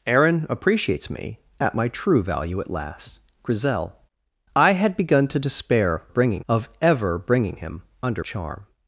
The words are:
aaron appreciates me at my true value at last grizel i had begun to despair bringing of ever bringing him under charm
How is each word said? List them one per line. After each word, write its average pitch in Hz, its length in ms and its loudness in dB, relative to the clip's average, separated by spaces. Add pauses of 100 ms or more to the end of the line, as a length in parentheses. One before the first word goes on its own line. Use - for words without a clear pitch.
aaron 156 420 2
appreciates 151 640 -2
me - 280 -10 (200)
at - 160 0
my 113 120 0
true 123 360 0
value 85 360 -4
at - 120 -8
last - 480 -10 (240)
grizel 110 520 -2 (600)
i 165 180 6
had 190 240 0
begun 147 320 4
to 147 100 -2
despair 107 680 0
bringing 123 420 0
of 113 200 0 (120)
ever 110 380 2
bringing 117 380 0
him 80 260 -10 (200)
under 117 220 -4
charm 85 480 -8 (200)